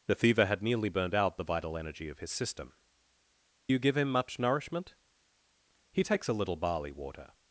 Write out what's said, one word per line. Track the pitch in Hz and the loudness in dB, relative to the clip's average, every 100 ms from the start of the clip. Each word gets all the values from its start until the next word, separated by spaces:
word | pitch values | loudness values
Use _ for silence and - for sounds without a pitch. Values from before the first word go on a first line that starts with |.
| - | 0
The | |
fever | 101 117 113 | 4 6 6
had | 98 98 | 4 2
nearly | 107 120 107 | 0 0 0
burned | 92 90 | 0 0
out | 101 98 - | 2 0 0
the | |
vital | 85 85 80 80 | -2 -2 -2 -6
energy | 80 76 78 | -6 -8 -10
of | 73 | -10
his | 82 | -10
system. | - 120 - 67 _ _ _ _ _ _ _ _ _ - | -6 -6 -8 -14 _ _ _ _ _ _ _ _ _ -2
"You | 131 | 2
give | 135 139 | 2 2
him | 139 | 2
much | 127 - - | 2 0 0
nourishment?" | 123 143 - 170 185 _ _ _ _ _ _ _ _ _ _ | 0 0 -2 -8 -8 _ _ _ _ _ _ _ _ _ _
"He | - | -2
takes | 185 208 - | 0 0 0
a | |
little | 110 95 82 | 0 0 0
barley | 87 82 73 | 0 -2 -4
water." | 69 69 67 - _ _ | -8 -10 -12 -18 _ _